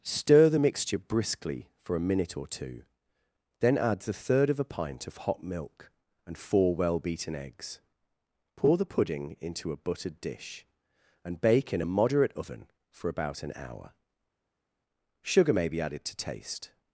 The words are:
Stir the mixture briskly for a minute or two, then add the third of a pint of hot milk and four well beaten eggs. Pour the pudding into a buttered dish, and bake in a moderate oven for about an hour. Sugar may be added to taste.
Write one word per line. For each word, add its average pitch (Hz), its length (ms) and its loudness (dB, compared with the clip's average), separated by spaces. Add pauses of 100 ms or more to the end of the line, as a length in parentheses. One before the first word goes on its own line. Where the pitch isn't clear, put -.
Stir 151 460 8
the 156 80 2
mixture 143 440 0
briskly - 760 -4
for 87 200 -4
a 85 100 0
minute 95 300 0
or 69 100 -8
two, 62 360 -10 (760)
then 123 180 4
add 107 240 0
the 110 120 -6
third 135 360 2
of 139 80 -2
a 139 80 -4
pint - 440 -8
of - 160 -16
hot - 180 -2
milk - 480 -10 (340)
and 85 120 -12
four 95 360 4
well 85 280 0
beaten 82 340 -6
eggs. - 460 -14 (760)
Pour 160 220 4
the 190 80 -2
pudding 80 560 -2
into 82 320 -6
a 73 40 -4
buttered 82 460 -8
dish, - 460 -12 (580)
and 87 160 -8
bake 113 320 4
in 87 80 -2
a 87 60 -2
moderate 117 480 2
oven 62 340 -12 (240)
for - 180 -6
about 76 320 -6
an 73 140 -10
hour. 60 380 -14 (1300)
Sugar 151 320 4
may 87 140 0
be 80 140 -4
added 73 240 -6
to - 100 -10
taste. - 560 -12 (220)